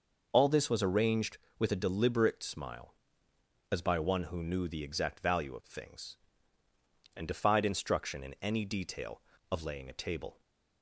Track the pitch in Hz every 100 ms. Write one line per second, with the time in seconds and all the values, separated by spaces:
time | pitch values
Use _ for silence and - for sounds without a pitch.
0 | _ _ _ 117 143 151 - 113 98 98
1 | 113 113 107 - _ _ 110 95 95 95
2 | 120 117 110 - - - 67 60 - _
3 | _ _ _ _ _ _ _ 90 90 85
4 | 80 92 82 87 82 92 87 80 73 76
5 | 78 - 90 90 69 62 _ - - -
6 | - - _ _ _ _ _ _ _ _
7 | - - 82 - 107 107 104 95 - 85
8 | - 73 67 69 101 110 98 101 87 -
9 | 57 57 _ _ _ 90 78 71 65 -
10 | - 80 - _ _ _ _ _